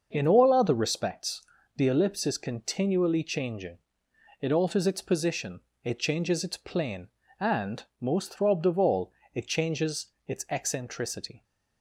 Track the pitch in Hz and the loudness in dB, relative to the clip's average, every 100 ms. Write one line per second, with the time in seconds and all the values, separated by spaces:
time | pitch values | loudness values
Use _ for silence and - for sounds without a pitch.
0 | _ 151 143 220 262 262 196 117 107 - | _ 0 6 8 8 6 4 2 0 0
1 | 98 - - - _ _ _ - 131 135 | -4 -4 -10 -10 _ _ _ 0 2 4
2 | 196 202 147 - - 117 - - 196 180 | 2 0 -4 -4 -6 -6 -6 -2 0 2
3 | 175 165 156 - 127 107 92 - _ _ | 2 0 -2 -4 -4 -6 -10 -12 _ _
4 | _ _ _ _ 135 156 185 202 185 190 | _ _ _ _ 0 2 2 2 0 -2
5 | - 170 170 - 101 90 _ _ 120 120 | -2 0 0 -2 -8 -12 _ _ -6 -2
6 | - 151 170 165 180 - - 180 139 95 | -2 0 0 -2 -2 -10 -6 -4 -4 -6
7 | 90 _ _ _ 208 156 101 107 - _ | -12 _ _ _ -2 0 -2 -6 -12 _
8 | 120 180 - - 208 185 180 170 180 95 | 0 0 -2 0 2 4 2 4 2 2
9 | 90 _ _ 127 - - 160 147 156 147 | -2 _ _ -10 -4 -2 -2 -2 -2 -4
10 | - _ - 131 - 143 - 135 123 - | -12 _ -10 -8 -6 -4 -4 -6 -8 -8
11 | 120 - - - _ _ _ _ | -6 -6 -12 -16 _ _ _ _